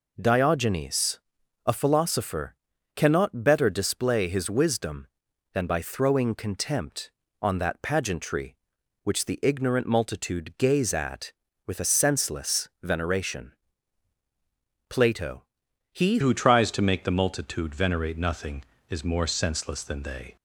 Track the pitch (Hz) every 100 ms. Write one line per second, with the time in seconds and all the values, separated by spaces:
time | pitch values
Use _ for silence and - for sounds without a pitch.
0 | _ - 104 123 139 156 120 87 67 -
1 | - - _ _ _ _ - 113 143 151
2 | 165 - - 80 69 _ _ _ _ -
3 | 151 160 202 120 113 151 120 90 95 -
4 | 123 117 90 95 90 107 165 120 85 73
5 | 67 _ _ _ _ 95 87 85 - -
6 | 135 139 123 107 110 95 - 143 73 -
7 | - _ _ _ 104 95 87 - - 151
8 | 107 82 - 76 67 _ _ _ _ _
9 | - 98 - - 127 143 131 123 - 117
10 | 113 104 - 87 80 - 131 143 104 80
11 | 69 65 - _ _ _ - 92 90 -
12 | 143 139 - 71 67 - - _ 87 82
13 | 82 95 92 - 62 _ _ _ _ _
14 | _ _ _ _ _ _ _ _ _ -
15 | 120 107 73 65 _ _ _ _ _ -
16 | 180 233 135 117 135 120 107 - 101 95
17 | - 92 95 - 87 - 82 73 95 85
18 | 80 82 87 82 80 69 - _ _ 87
19 | 85 82 82 - 85 80 - 73 - 71
20 | 71 67 65 _